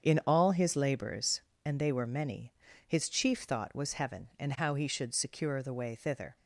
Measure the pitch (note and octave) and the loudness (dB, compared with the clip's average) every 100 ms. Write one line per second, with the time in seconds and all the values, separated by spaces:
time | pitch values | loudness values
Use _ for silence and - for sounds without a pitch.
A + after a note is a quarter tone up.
0 | - D#3+ - D#3+ F#3 F3+ F3 C#3+ C#3 C3+ | 4 4 6 6 6 4 2 4 2 0
1 | G#2 G2+ - - _ _ D3+ C#3+ D3+ B2+ | -4 -4 -4 -4 _ _ -4 0 0 0
2 | A#2 C3+ D3 G#2 A#2 _ - - _ D#3+ | -2 -2 -4 -6 -10 _ -20 -20 _ 0
3 | - - C4 B3 - A#2+ G2+ - C#3+ - | 0 0 2 0 -2 -4 -2 -4 -4 -2
4 | C3+ F#2+ - - C#3+ C3 D#3 C#3+ C#3+ - | -4 -4 -14 -6 -4 0 0 0 -2 -2
5 | B2 - - - D3+ C3+ C3+ B2 A#2+ A2+ | -2 -2 -4 -4 -2 -2 -4 -4 -6 -4
6 | D#3 C3+ G#2 - | -4 -4 -8 -14